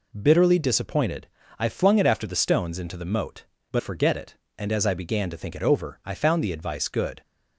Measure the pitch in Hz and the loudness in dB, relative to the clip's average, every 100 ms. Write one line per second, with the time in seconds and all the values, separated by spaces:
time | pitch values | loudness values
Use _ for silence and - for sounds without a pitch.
0 | _ 104 117 160 180 180 139 - - 151 | _ 0 4 6 6 4 2 -2 -2 0
1 | 110 71 - _ _ - 113 - 190 214 | 0 -4 -12 _ _ -4 -4 2 4 6
2 | 151 110 98 - - 147 87 85 87 90 | 4 2 -2 -4 0 0 0 -6 -8 -8
3 | 87 107 82 - _ _ _ 117 - 85 | -4 -2 -4 -10 _ _ _ -4 -4 -2
4 | 165 139 - _ _ - 104 107 104 90 | 0 -2 -8 _ _ -8 -4 0 0 -2
5 | 87 107 95 82 90 78 104 135 73 - | -2 -2 -2 -6 -10 -2 0 0 -2 -10
6 | - 92 156 170 110 80 82 73 - 117 | -12 -2 0 0 -2 -4 -6 -6 -4 -4
7 | 85 62 _ _ _ | -4 -8 _ _ _